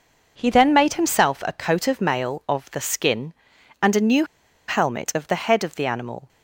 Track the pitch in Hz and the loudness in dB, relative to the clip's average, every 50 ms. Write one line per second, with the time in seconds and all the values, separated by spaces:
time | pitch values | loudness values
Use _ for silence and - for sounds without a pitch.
0 | _ _ _ _ _ _ _ - - 247 - 247 262 285 302 285 294 302 - - | _ _ _ _ _ _ _ -2 -2 2 4 6 6 6 6 4 4 2 0 -2
1 | 339 - - - 180 143 139 - - - - - - - 165 180 - 269 262 - | -2 0 2 2 2 2 0 -4 -8 -10 -8 -6 -2 0 0 0 0 -2 -2 0
2 | 196 160 131 127 127 123 139 151 _ - 143 135 - - - 147 - - - - | 0 -2 0 -2 -2 -4 -6 -8 _ -4 -4 -4 -4 -10 -10 -8 -6 -6 -6 0
3 | - 147 113 110 131 160 - _ _ _ _ _ _ _ - _ - 202 202 208 | 0 0 0 0 -6 -12 -16 _ _ _ _ _ _ _ -6 _ 0 2 2 2
4 | 214 220 247 285 320 - _ _ _ _ _ _ _ - - 214 175 135 120 - | 2 2 2 2 0 -2 _ _ _ _ _ _ _ -4 -2 0 0 0 -2 -6
5 | - - - 156 143 - 180 - - - 226 220 208 160 - - 143 131 120 117 | -8 -6 -6 -8 -4 -4 -6 -4 0 0 0 0 0 -6 -6 -6 -4 -4 -4 -6
6 | 120 120 120 127 135 _ _ _ | -8 -12 -12 -14 -16 _ _ _